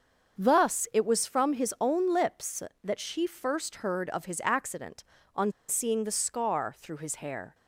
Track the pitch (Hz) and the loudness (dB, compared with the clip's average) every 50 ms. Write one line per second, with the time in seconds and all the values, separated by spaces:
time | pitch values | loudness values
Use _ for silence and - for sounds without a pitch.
0 | _ _ _ _ _ _ _ - 190 240 294 349 349 240 - - - - - 220 | _ _ _ _ _ _ _ 2 4 6 8 8 6 4 2 -2 -4 0 2 2
1 | 214 202 226 220 - - - 262 262 294 294 233 262 214 - _ 220 254 302 359 | 4 4 2 2 2 0 2 2 2 2 2 0 0 -2 0 _ 2 2 2 2
2 | 370 370 339 359 339 - - - - - - - - - _ _ - 190 196 - | 2 2 4 2 2 2 -2 -6 -10 -8 -8 -8 -10 -10 _ _ -4 -4 -4 -4
3 | - - - 311 339 349 - - - 262 285 320 - - - - - 196 180 185 | -4 -6 -2 -2 -2 -2 -4 -4 -2 -2 -2 -2 -4 -6 -8 -4 -2 -2 0 0
4 | 185 - - 170 - 185 170 160 - 180 233 269 - - - 165 131 82 - - | -2 -4 -4 -6 -6 -6 -8 -2 0 0 0 0 -2 -6 -10 -8 -10 -10 -12 -16
5 | - _ - - _ _ _ - 196 208 - _ _ - - - 247 226 220 220 | -20 _ -20 -20 _ _ _ 0 0 0 0 _ _ -4 -2 0 2 2 2 2
6 | 220 208 - - - - - 240 233 220 180 151 120 110 135 - - - 160 143 | 0 -2 -2 -2 -2 -2 -2 -2 0 0 0 0 0 -4 -8 -10 -12 -10 -10 -8
7 | 160 151 - - 156 143 135 110 90 - _ _ _ | -6 -8 -6 -6 -6 -8 -8 -8 -10 -12 _ _ _